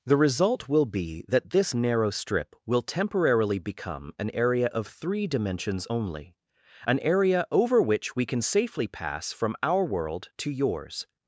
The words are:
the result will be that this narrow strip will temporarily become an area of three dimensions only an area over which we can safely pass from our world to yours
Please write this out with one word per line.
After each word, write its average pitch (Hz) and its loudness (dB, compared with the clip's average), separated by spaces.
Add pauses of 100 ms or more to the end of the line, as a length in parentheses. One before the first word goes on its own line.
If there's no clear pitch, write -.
the 135 6
result 151 2
will 151 4
be 87 -4
that - 0
this 190 2
narrow 117 2
strip - -4 (100)
will 120 2
temporarily 131 2
become 78 -8
an 104 -2
area 123 2
of 110 -4
three 202 -4
dimensions 98 -2
only 90 -4 (520)
an 131 2
area 185 2
over 233 4
which 107 0
we 127 0
can 123 -2
safely 196 -2
pass 78 -6
from 113 -2
our 180 0
world 87 -4
to - -6
yours 101 -4 (220)